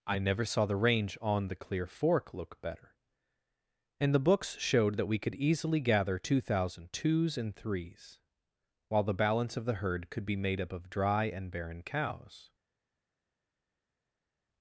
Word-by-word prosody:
I 100 - +1
never 95 +4 +1
saw 110 0 +2
the 100 -1 -1
range 110 -2 +3
on 105 -3 0
the 95 - -6
Clear 90 0 -5
Fork 150 - +1
look - - -10
better, - - -10 1.0
and 140 0 +3
the - - +7
books 185 +8 +3
showed 105 -5 +3
that - - +1
we 110 0 0
could - - -4
easily 160 +2 +2
gather 105 -8 +3
two 135 +8 +1
thousand 90 -4 -2
twos 160 -1 +1
and 110 -4 -4
threes, 90 -5 -8 0.7
while 105 -1 +3
the 105 +1 0
balance 115 +5 +1
of 120 - -4
the 125 -1 0
herd 90 -3 -3
could 115 - -6
be 105 - -1
made 95 -1 -1
up 95 -1 -4
of 90 0 -10
dry 100 +2 +2
and 95 -3 -6
barren 85 0 -8
cows. - - -5
105 Hz, 165 wpm, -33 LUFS, 95-120 Hz, 1.0 s, the